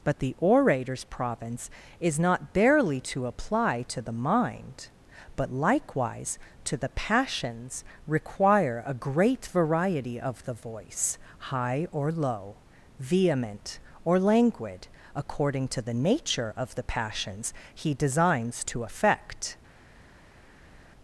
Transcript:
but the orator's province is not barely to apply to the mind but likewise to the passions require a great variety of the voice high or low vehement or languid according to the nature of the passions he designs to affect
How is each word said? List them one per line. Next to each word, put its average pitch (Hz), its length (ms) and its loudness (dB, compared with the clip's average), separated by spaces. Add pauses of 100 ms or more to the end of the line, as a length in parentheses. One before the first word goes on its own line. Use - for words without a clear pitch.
but 147 160 0
the 131 200 -2
orator's 160 640 4
province 120 640 -6 (300)
is 156 200 0
not 175 340 2
barely 208 480 4
to 123 260 -6
apply 160 640 -2
to - 120 -6
the 113 100 -8
mind 123 760 -2 (460)
but 127 160 -2
likewise 131 880 -2 (260)
to 151 120 -2
the 131 120 -4
passions 127 960 -2 (240)
require 156 760 4
a 139 80 -4
great 165 520 2
variety 160 760 2
of 120 260 -6
the 127 80 -4
voice - 640 -6 (200)
high 131 540 -2
or 147 200 -2
low 117 460 -4 (420)
vehement 131 800 0 (240)
or 180 160 4
languid 202 680 2 (280)
according 139 520 -2
to 127 140 -4
the 117 120 -4
nature 127 640 0
of 120 180 -6
the 127 80 -6
passions 110 720 -6 (220)
he 156 180 -2
designs 139 720 2
to 120 180 -6
affect - 760 0 (1500)